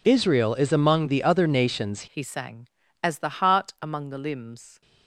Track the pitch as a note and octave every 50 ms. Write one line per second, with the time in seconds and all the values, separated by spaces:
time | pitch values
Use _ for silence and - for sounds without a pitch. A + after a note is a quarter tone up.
0 | _ A3 C4 B3 - G3 D3 B2 A2+ G#2+ A2+ B2 C#3+ B2+ D#3+ D3 D3 D3+ D#3 D#3+
1 | D#3 C#3 C#3 C3+ - D3+ F3 F#3 F3 D#3 C#3+ B2+ B2 B2 - - A2+ G2+ G#2 G2+
2 | - - _ D3+ C3+ - - C#3+ B2+ A#2+ A2+ A2+ A#2+ _ _ _ _ _ _ _
3 | - F3 D3+ - - D3+ - - F#3+ F#3 F#3+ G3 F#3+ - - _ - D#3 D#3 D3
4 | C#3+ C#3 C3+ C#3 C#3 D3+ C#3+ B2+ A#2 A2+ A#2 - - - - _ _ _ _ _
5 | _